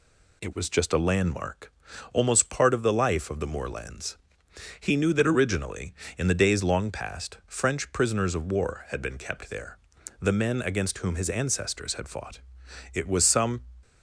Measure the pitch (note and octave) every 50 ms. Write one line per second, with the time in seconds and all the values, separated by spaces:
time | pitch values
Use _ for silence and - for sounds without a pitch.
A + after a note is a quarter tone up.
0 | _ _ _ _ _ _ _ _ - G2 - - F2+ - - E2+ E2 - - D#2+
1 | E2 F2+ F#2 F#2+ F2+ F2 C#2+ - - G1+ - _ - - _ _ _ - - -
2 | - - - A#2+ B2 B2 A#2+ A2 - _ - - B2+ B2+ B2 A#2 A2+ A2+ G#2 A2
3 | B2+ B2+ F2 D#2 - - - D2 D2 D2 D2+ C#2+ B1+ B1 A1 A1+ A1+ - A#1 -
4 | - - - _ _ _ _ _ _ _ - - - - - - - - D3 C#3+
5 | D3+ E3 D#3+ C#3+ C#3+ D3+ E3 B2 C3+ A#2+ G2+ D#2 C#2 B1 G1+ G1+ C2+ - - -
6 | - - - - F2 F#2 F2+ E2+ G2 G2 G#2 G2+ G2 F2+ F2+ F#2 G#2 G#2+ - -
7 | A1+ G1+ G1+ - - - - - _ _ - - - C3 C#3 C#3+ - - - -
8 | B2+ A#2 A2 G#2 F#2+ F2+ F2 E2+ D#2 F#2 G2 G2 F2+ - - - - - - -
9 | C2+ B1+ B1+ C2 - - - - - - - G#1 A1 - - _ _ _ _ _
10 | _ - - - - G2 G2 G#2 A2 A#2 B2 B2+ - F#2 F#2+ G#2 G2 F#2+ - -
11 | - F#2 E2 D#2+ F#2 E2 F2 A2+ C3+ C3+ - - - - - - - - - -
12 | - - - - - - - - - - - - - - - - - - - F2+
13 | E2 F#2+ F#2+ F2+ - - - A#2 A2+ A#2 A#2+ A#2+ - - - - - _ _ _